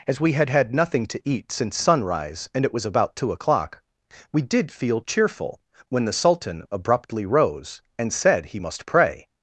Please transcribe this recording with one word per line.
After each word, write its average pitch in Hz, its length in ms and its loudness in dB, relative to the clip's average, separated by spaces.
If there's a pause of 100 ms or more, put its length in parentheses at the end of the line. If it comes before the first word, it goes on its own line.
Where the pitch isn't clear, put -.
As 139 120 -2
we 156 140 2
had 143 160 2
had 127 240 2
nothing 143 340 0
to - 180 -8
eat 139 260 -2
since 107 260 -4
sunrise, 90 760 0
and 135 120 0
it - 80 -2
was - 120 -4
about 104 300 0
two 120 160 -2
o'clock, 92 500 -2 (520)
we 151 80 2
did 175 300 0
feel 117 300 -2
cheerful - 580 -2 (300)
when 123 160 0
the 104 80 -2
sultan 104 580 0
abruptly 107 540 0
rose 95 560 0 (160)
and 117 160 -4
said 127 340 2
he 107 120 -10
must 85 300 -10
pray. 151 420 0 (140)